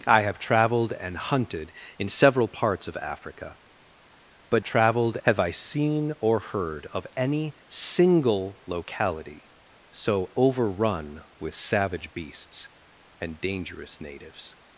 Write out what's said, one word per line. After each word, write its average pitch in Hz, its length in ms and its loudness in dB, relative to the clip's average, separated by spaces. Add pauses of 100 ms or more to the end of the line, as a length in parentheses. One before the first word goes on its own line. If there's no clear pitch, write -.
I 113 140 6
have 104 180 -2
traveled 113 540 2
and 90 240 -8
hunted 98 540 -2 (260)
in 101 120 -6
several 131 380 4
parts 104 400 -2
of 85 100 -10
Africa, 78 600 -10 (920)
but 113 160 2
traveled 113 580 2
have 107 160 4
I 87 120 0
seen 151 720 -2
or 110 180 2
heard 82 540 -6
of 95 140 -4 (100)
any 147 400 -2 (120)
single 127 1000 4
locality 85 840 -6 (400)
so 98 460 -2
overrun 104 840 0 (160)
with 80 160 -8
savage 98 600 -2
beasts - 540 -8 (500)
and 82 220 -8
dangerous 85 600 -6
natives. 73 540 -14 (220)